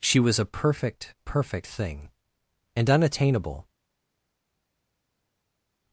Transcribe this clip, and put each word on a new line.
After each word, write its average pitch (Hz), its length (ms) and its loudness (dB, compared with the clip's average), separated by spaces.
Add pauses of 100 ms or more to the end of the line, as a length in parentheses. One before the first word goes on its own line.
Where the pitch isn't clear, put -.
She - 180 4
was 117 200 4
a 104 80 0
perfect - 640 -2 (120)
perfect - 420 -4
thing, 76 420 -8 (680)
and 117 140 2
unattainable. 139 760 0 (2250)